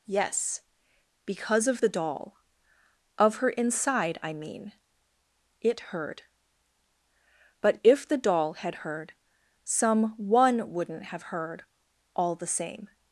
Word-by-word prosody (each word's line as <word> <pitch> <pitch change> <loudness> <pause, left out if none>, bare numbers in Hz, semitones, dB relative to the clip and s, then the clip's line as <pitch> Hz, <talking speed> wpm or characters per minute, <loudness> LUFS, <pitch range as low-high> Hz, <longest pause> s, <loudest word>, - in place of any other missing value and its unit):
"Yes 200 -2 -1 0.6
because 215 +4 0
of 255 -3 +1
the 225 - +4
doll, 160 -7 -5 0.8
of 215 +1 +5
her 255 0 +2
inside, 240 - +1
I 160 -1 -5
mean. 210 +8 -12 0.9
It 465 +1 +1
heard." - - -8 1.4
"But - - +3
if 420 -11 +7
the 300 - +1
doll 170 - +1
had 175 -1 -7
heard, 155 +1 -9 0.5
some 220 -2 +3
one 235 +2 +4
wouldn't 170 -2 -6
have 175 -1 -10
heard 165 -2 -8 0.5
all 175 -1 0
the 175 0 -10
same." 180 +5 -3
205 Hz, 120 wpm, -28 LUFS, 170-235 Hz, 1.4 s, if